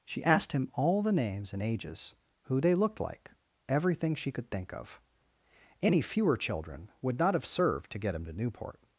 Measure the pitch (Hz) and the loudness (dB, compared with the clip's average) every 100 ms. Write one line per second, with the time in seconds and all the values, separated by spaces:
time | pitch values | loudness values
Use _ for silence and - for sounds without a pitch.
0 | - - 170 156 - 139 127 - 151 202 | -8 -2 4 4 4 0 0 0 2 2
1 | 208 185 113 98 98 98 110 113 80 80 | 2 2 2 -2 -6 -4 -2 -2 -4 -10
2 | - - _ _ - 131 165 180 208 214 | -12 -14 _ _ -2 2 4 4 2 -2
3 | - - - _ _ _ - 139 180 170 | -6 -6 -16 _ _ _ -2 2 2 0
4 | 160 151 143 - - 98 90 - - - | -2 -2 -4 -6 -6 -8 -6 -10 -12 -18
5 | _ _ _ _ _ _ - _ 185 196 | _ _ _ _ _ _ -20 _ 2 2
6 | - 214 208 117 - 90 78 71 98 _ | 2 0 2 2 0 -4 -6 -12 -14 _
7 | 127 123 175 175 - - 175 71 - 107 | -4 0 2 2 -2 0 2 0 -6 -4
8 | 104 82 82 82 120 - - - _ | -2 -2 -6 -4 -4 -4 -12 -12 _